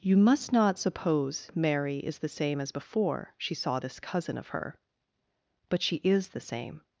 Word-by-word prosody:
"You 190 0 +5
must 240 +10 +6
not 210 -6 +5
suppose 155 -7 0
Mary 145 -4 +1
is 155 +2 -6
the 155 - -2
same 145 -2 -2
as 135 -1 -4
before 180 - -2
she 170 - -3
saw 130 -3 -1
this 130 +1 -8
cousin 175 -3 -4
of - - -9
her." - - -6 0.9
"But 180 - 0
she 170 - +2
is 190 0 +4
the - - -8
same." 120 +6 -8
160 Hz, 180 wpm, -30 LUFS, 140-190 Hz, 0.9 s, must